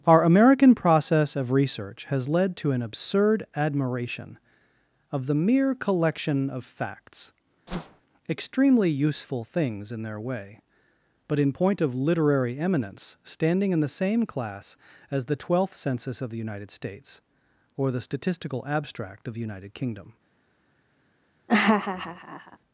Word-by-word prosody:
Our 165 Hz, 0 st, +9 dB
American 250 Hz, +10 st, +9 dB
process 155 Hz, -6 st, +4 dB
of 130 Hz, -3 st, -3 dB
research 130 Hz, -7 st, 0 dB
has 135 Hz, -2 st, -3 dB
led 180 Hz, +4 st, +1 dB
to 150 Hz, -4 st, -1 dB
an 125 Hz, -2 st, -1 dB
absurd 200 Hz, -, +1 dB
admiration 135 Hz, -5 st, -3 dB, 0.7 s
of 135 Hz, -3 st, -4 dB
the 150 Hz, -, +1 dB
mere 260 Hz, -, +3 dB
collection 160 Hz, -, 0 dB
of 130 Hz, -2 st, -9 dB
facts, -, -, -8 dB, 1.0 s
extremely 260 Hz, -7 st, +3 dB
useful 140 Hz, -4 st, -2 dB
things 115 Hz, -, -4 dB
in 115 Hz, -2 st, -8 dB
their 105 Hz, -1 st, -9 dB
way 110 Hz, -4 st, -9 dB, 0.7 s
but 150 Hz, -1 st, 0 dB
in 140 Hz, -1 st, +3 dB
point 185 Hz, +9 st, 0 dB
of 150 Hz, -6 st, 0 dB
literary 140 Hz, -3 st, +1 dB
eminence 150 Hz, -, -3 dB
standing 185 Hz, +4 st, 0 dB
in 165 Hz, -, +2 dB
the 150 Hz, -, +1 dB
same 200 Hz, -, 0 dB
class 110 Hz, -, -7 dB, 0.3 s
as 135 Hz, -2 st, -2 dB
the 145 Hz, +4 st, -2 dB
Twelfth 180 Hz, +7 st, 0 dB
Census 130 Hz, -2 st, -4 dB
of 130 Hz, -, -5 dB
the 115 Hz, -, -10 dB
United 105 Hz, -3 st, -9 dB
States -, -, -8 dB, 0.6 s
or 135 Hz, -1 st, +1 dB
the 125 Hz, -1 st, -4 dB
Statistical 145 Hz, -3 st, -4 dB
Abstract 120 Hz, -9 st, -6 dB
of 125 Hz, -, -7 dB
the 115 Hz, -, -10 dB
United 100 Hz, -3 st, -10 dB
Kingdom. 115 Hz, -3 st, -8 dB
140 Hz, 130 wpm, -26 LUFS, 120-170 Hz, 1.0 s, Our